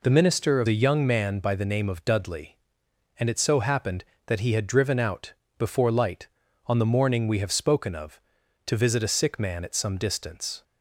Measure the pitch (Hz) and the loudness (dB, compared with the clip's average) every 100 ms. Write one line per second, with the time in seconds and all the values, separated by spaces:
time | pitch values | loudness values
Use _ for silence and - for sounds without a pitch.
0 | 127 143 180 - 156 135 113 107 131 151 | 4 4 4 2 0 2 2 4 2 2
1 | 135 117 101 101 101 101 101 104 104 87 | 2 0 0 -2 -2 -2 -2 0 -2 -4
2 | - 110 92 82 78 _ _ _ _ _ | 0 0 0 -10 -12 _ _ _ _ _
3 | _ - 120 113 - 147 110 139 104 92 | _ -4 -2 0 2 2 2 -2 -2 -6
4 | - _ - 113 120 110 101 127 135 123 | -10 _ -4 -2 0 0 2 2 2 0
5 | 113 90 - _ _ _ 110 - 120 113 | -2 -4 -12 _ _ _ -4 2 2 2
6 | 110 - - _ _ _ - 120 110 120 | 0 -4 -18 _ _ _ -2 2 2 2
7 | 135 120 113 107 95 - - 151 - 80 | 2 0 0 0 -2 -2 0 0 -2 -10
8 | 76 - _ _ _ _ - 110 120 117 | -12 -16 _ _ _ _ -4 0 2 0
9 | 107 - 156 - 101 87 87 - 107 95 | 0 0 -2 -2 -6 -6 -6 -6 -4 -4
10 | 107 - 82 82 - - _ _ | -4 -4 -10 -10 -10 -10 _ _